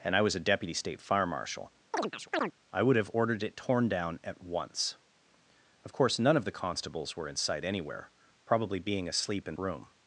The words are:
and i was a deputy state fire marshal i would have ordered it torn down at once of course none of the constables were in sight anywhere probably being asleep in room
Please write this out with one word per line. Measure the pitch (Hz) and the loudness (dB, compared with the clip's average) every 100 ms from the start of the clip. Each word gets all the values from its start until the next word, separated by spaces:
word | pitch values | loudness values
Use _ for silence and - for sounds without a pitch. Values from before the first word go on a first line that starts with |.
and | 90 | 2
i | 95 | 4
was | 107 | 4
a | 92 | 2
deputy | 82 98 85 | 2 2 2
state | 82 92 76 | -2 -4 -8
fire | - 98 90 | 2 4 4
marshal | 71 53 - 50 _ _ - 208 - - 370 214 _ _ | 0 -6 -8 -12 _ _ -4 -2 -6 -6 -2 -4 _ _
i | 95 | 2
would | 120 120 | 4 4
have | 98 | 4
ordered | 113 117 110 | 0 2 0
it | 104 - | -4 -6
torn | - 123 117 | 0 2 4
down | 92 85 82 | 2 -2 -4
at | - - | -10 -10
once | 87 85 - - - - _ _ _ _ _ _ _ _ | -6 -4 -4 -4 -6 -6 _ _ _ _ _ _ _ _
of | - | -16
course | - 123 - | 2 2 6
none | 123 156 | 4 4
of | |
the | 98 | 0
constables | - 92 82 - 80 71 - | -4 -4 -4 -6 -6 -6 -6
were | 76 | -8
in | 71 | -4
sight | - 78 | -4 -2
anywhere | 85 98 73 - - _ _ _ | -2 -4 -4 -10 -12 _ _ _
probably | - 113 107 95 | 0 0 2 -2
being | 95 101 85 | -2 -2 -2
asleep | - - 101 87 | -4 -2 -4 -4
in | 80 | -4
room | 95 73 - _ | -4 -4 -12 _